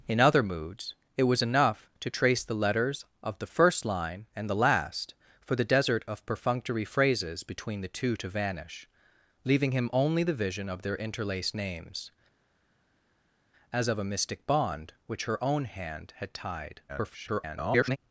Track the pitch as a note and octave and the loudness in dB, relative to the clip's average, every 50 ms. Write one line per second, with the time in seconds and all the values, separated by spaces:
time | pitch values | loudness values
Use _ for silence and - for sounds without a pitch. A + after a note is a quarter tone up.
0 | _ - A2 A2+ B2 D3 D3+ C#3+ A2+ G2 F2+ E2 D#2 E2 G#2 - - - - _ | _ 0 4 6 8 8 8 6 2 2 -4 -6 -6 -8 -10 -10 -12 -14 -14 _
1 | _ _ _ - C3 B2 B2+ A#2+ B2 A#2 B2 C#3 C#3+ A#2 G#2+ - - _ _ _ | _ _ _ 2 4 4 4 2 2 2 4 4 4 4 2 -2 -12 _ _ _
2 | - B2 - - - B2+ B2+ - - - A2+ G#2+ G#2 G2+ G#2 A2 A#2+ C3+ C#3+ - | -10 -8 -2 2 4 4 4 2 0 -4 0 2 2 2 4 2 0 0 -2 -6
3 | - _ _ _ - A2 G#2+ _ A2 - - - E3 F3+ - - - A2+ G2 F2+ | -12 _ _ _ -8 -8 -6 _ -10 -4 4 6 6 6 6 2 -2 -2 -2 -2
4 | E2+ E2 F2 G2 A2 _ _ G2+ G#2+ G2+ G2+ G#2 A#2+ C#3 C3 F#2 D2 - - - | -2 -4 -6 -8 -12 _ _ -6 -2 -2 2 4 4 4 4 2 0 -4 -8 -10
5 | - - - _ _ _ _ _ _ - C3 A#2+ A#2+ G#2+ C3 C3+ C3+ - A#2+ A2 | -10 -10 -14 _ _ _ _ _ _ -4 -2 -2 2 4 4 4 4 2 0 -2
6 | - - G#2+ - _ - A2+ - - B2+ B2 B2+ - - A#2 A2+ G#2+ - - C#3 | -2 -6 -10 -10 _ -6 -6 -2 0 -2 -2 -2 -4 -4 -4 -4 -4 -2 0 2
7 | C3+ C#3 B2+ G#2+ F#2 D#2+ E2 - - - - - - A#2 G#2+ G2+ F#2+ F#2 - - | 4 4 2 0 -2 -6 -8 -10 -10 -10 -10 -8 -6 -6 -6 -6 -6 -8 -6 -2
8 | - B2+ A2+ - - - F2+ G#2 G2+ G2 F#2 D#2 D#2 E2 - - - _ _ _ | -2 -2 -2 -2 -4 -6 -4 -2 -2 -2 -4 -6 -10 -14 -16 -18 -18 _ _ _
9 | _ _ _ _ _ _ _ _ _ B2+ C#3 C#3 C#3 C#3 B2+ C3 B2 A#2 - B2+ | _ _ _ _ _ _ _ _ _ 2 2 4 4 2 0 0 0 2 2 2
10 | C3+ D3+ E3 E3+ E3+ F3 D#3+ A#2 G#2 F#2+ F#2 G2+ G2 G2 F#2 F#2+ - G2+ G2+ - | 2 4 2 2 0 0 0 0 -2 -2 -2 -4 -6 -6 -6 -4 -4 -4 -4 -4
11 | A2 A2 G#2+ - A2 G2+ F#2+ F#2 F2+ - - G#2+ G2+ F#2+ F2+ E2 E2 E2+ F#2 - | -4 -6 -6 -4 -4 -2 -2 -2 -4 -4 -4 -4 -6 -4 -6 -8 -12 -12 -12 -12
12 | - - _ _ _ _ _ _ _ _ _ _ _ _ _ _ _ _ _ _ | -12 -14 _ _ _ _ _ _ _ _ _ _ _ _ _ _ _ _ _ _
13 | _ _ _ _ _ _ _ _ _ _ _ _ _ _ - A#2+ A#2 A#2+ A2+ G#2 | _ _ _ _ _ _ _ _ _ _ _ _ _ _ -2 0 0 2 0 0
14 | G2 G2 G2+ F#2+ - - G2+ - _ - C#3 D#3 C3+ G2 D#2 D2+ D#2 - _ _ | -2 -2 -2 -2 -2 -4 -4 -8 _ 0 2 2 2 0 -2 -6 -8 -14 _ _
15 | _ - A2+ - - - A2+ - - C3+ D3 D3+ C#3 G#2+ - G#2 F2 D#2+ D#2 D#2 | _ -10 -8 -6 -2 -4 -2 0 0 0 0 0 -2 -4 -8 -8 -8 -6 -8 -8
16 | F2 - - - G2+ - _ - - G2 F2 D#2+ D#2 - - - _ - C#2+ - | -12 -16 -12 -12 -12 -10 _ -10 -8 -6 -6 -6 -8 -10 -14 -18 _ -10 -4 -4
17 | G#2+ - - - - - G#2+ G#2 - D#2 D#2 - - F#2+ A#2 A#2+ - - C3 - | -4 -4 -6 -16 -6 -4 -4 -4 -4 -6 -8 -6 -2 2 4 4 4 4 0 -4
18 | _ _ | _ _